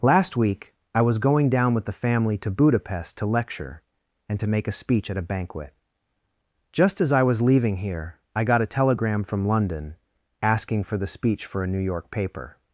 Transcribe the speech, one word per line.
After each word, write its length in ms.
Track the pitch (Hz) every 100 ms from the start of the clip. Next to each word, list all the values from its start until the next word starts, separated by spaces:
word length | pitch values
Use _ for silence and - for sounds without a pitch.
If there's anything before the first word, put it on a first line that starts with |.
Last 320 | 127 175 185
week 380 | 123 110 98 - _ _
I 80 | 113
was 160 | 117 110
going 300 | 131 147 139
down 260 | 123 123
with 100 | 117
the 140 | 104 -
family 360 | 120 120 110 107
to 100 | 107
Budapest 680 | 95 151 113 - 87 - -
to 80 | 104
lecture, 560 | 117 117 - 69 71 _ _ _ _ -
and 140 | 104
to 80 | 107
make 180 | 107 107
a 60 |
speech 380 | - - 117 -
at 80 | 95
a 100 | 85
banquet. 460 | 95 87 78 73 _ _ _ _ _ _ _ _ _ _
Just 300 | - 190 -
as 100 | 156
I 100 | 135
was 200 | 127 113
leaving 360 | 120 131 117 95
here 400 | 101 85 82 - _
I 120 | 110 113
got 160 | 120
a 40 | 110
telegram 580 | 135 131 120 113 107
from 220 | 101 104 98
London 500 | 110 101 80 76 78 _ _ _ _
asking 420 | 107 110 - 107
for 120 | 98 104
the 120 | 98
speech 360 | - 120 101
for 180 | - 98
a 60 | 92
New 140 | 95
York 280 | 95 87 -
paper. 500 | 110 95 - 64 - _